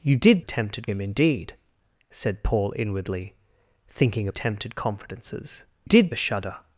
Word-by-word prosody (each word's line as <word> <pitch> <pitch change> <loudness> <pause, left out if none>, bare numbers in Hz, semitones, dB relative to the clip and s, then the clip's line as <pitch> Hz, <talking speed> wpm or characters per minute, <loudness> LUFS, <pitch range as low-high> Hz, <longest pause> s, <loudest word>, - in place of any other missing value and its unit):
"You 140 -2 +4
did 200 - +7
attempted 115 -6 -4
him, 105 -4 -4
indeed!" 125 +9 0 0.5
said 105 -1 -3
Paul 100 -3 0
inwardly, 95 -3 -5 0.6
thinking 115 -6 0
attempted 105 +2 -3
confidences 105 -3 -6 0.2
did 215 -4 +7
a - - -5
shudder. 100 -3 0
105 Hz, 125 wpm, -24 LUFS, 100-130 Hz, 0.6 s, did